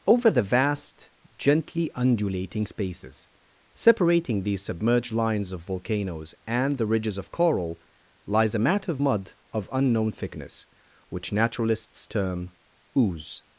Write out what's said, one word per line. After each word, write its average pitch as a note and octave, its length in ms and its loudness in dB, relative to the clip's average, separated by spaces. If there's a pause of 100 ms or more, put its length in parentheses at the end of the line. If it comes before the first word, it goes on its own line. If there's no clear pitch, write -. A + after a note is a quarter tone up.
Over A#3 240 6
the B2+ 100 4
vast, C3 720 -2 (260)
gently D3+ 580 2
undulating G#2 680 0
spaces - 640 -6 (440)
separating F3 680 2
these G2 200 -2
submerged A2 500 0
lines A2 400 0
of F2 80 -6
volcanoes F#2 720 -4 (120)
and B2+ 320 0
the A2+ 80 0
ridges A2 320 0
of - 120 -10
coral, G2 480 0 (460)
lies G#2+ 300 2
a G#2+ 40 0
mat F3 300 0
of C#3 140 -2
mud A2 320 0 (180)
of G#2+ 220 -4
unknown A#2 400 2
thickness, - 520 -8 (440)
which - 240 -6
naturalists A2+ 760 0
term F#2 460 -4 (440)
"ooze." F2 460 -2 (160)